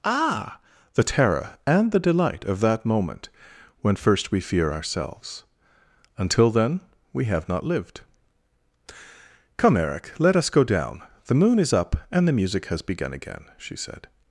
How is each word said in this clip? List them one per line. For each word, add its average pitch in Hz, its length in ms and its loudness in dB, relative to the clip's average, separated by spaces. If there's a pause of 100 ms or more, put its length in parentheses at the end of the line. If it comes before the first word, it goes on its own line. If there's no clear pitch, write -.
Ah! 247 560 -4 (360)
the 127 80 2
terror 98 600 0
and 208 260 2
the 202 80 2
delight 170 460 0
of 95 140 -2
that 110 260 2
moment 110 440 -2 (520)
when 101 140 2
first - 360 2
we 95 100 0
fear 82 320 0
ourselves! - 680 -10 (760)
Until 110 320 2
then 117 320 0 (320)
we 135 120 -2
have 90 220 -2
not 90 160 -4
lived. 151 380 -6 (1600)
"Come, 185 200 4
Eric, 76 400 -4
let 180 180 4
us 170 140 0
go 143 140 4
down; 82 400 -2 (220)
the 131 140 2
moon 226 200 4
is 160 120 2
up 90 240 2 (140)
and 175 180 2
the 143 120 2
music 95 260 -2
has 82 160 -4
begun 67 320 -6
again," - 320 -14 (140)
she - 160 -14
said. - 320 -16 (240)